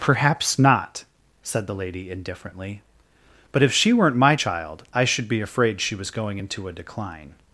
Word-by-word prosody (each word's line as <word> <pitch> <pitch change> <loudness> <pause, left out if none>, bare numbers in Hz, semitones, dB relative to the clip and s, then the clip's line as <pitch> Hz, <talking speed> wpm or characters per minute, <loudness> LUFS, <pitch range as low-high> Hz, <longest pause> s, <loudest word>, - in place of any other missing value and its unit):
"Perhaps 145 +3 +2
not," 135 -2 +3 0.4
said 110 -4 -5
the 100 - -8
lady 90 -1 -10
indifferently; 95 +2 -12 0.7
"but 140 - 0
if 140 -4 +4
she 220 - +5
weren't 195 - +4
my 140 +4 +5
child 80 - -5
I 125 +1 +2
should 125 -1 0
be 115 0 -2
afraid 110 -1 -1
she 110 - -2
was 100 -2 -8
going 105 -3 -7
into 100 0 -9
a 90 - -10
decline." 80 -3 -13
105 Hz, 175 wpm, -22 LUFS, 95-130 Hz, 0.7 s, she